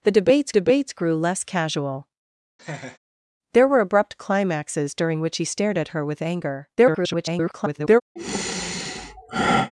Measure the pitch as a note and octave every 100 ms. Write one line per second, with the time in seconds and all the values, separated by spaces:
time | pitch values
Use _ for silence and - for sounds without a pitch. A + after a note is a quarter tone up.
0 | G#3 G3+ F#3+ C#4+ C#4 G#3 F3+ C4+ C4+ -
1 | E3+ D#3+ E3+ F#3+ - F#3 D#3+ D3+ C#3+ C3+
2 | - _ _ _ _ _ - C#3 B2+ -
3 | _ _ _ _ _ A#3 C4+ C4+ F#3+ G3+
4 | G#3 - - G3 F#3+ D#3 D3 - C#3+ -
5 | E3 D#3 D#3+ - D#3+ - G#3 F#3+ D3+ D#3+
6 | D3 D3+ D#3+ F3 D#3 C#3 - - - D#3+
7 | F3+ E3+ E3 E3+ E3 - G3 D3 D3+ A3+
8 | _ - - G3 - F#3 - F3 - -
9 | - - - - - C#3 -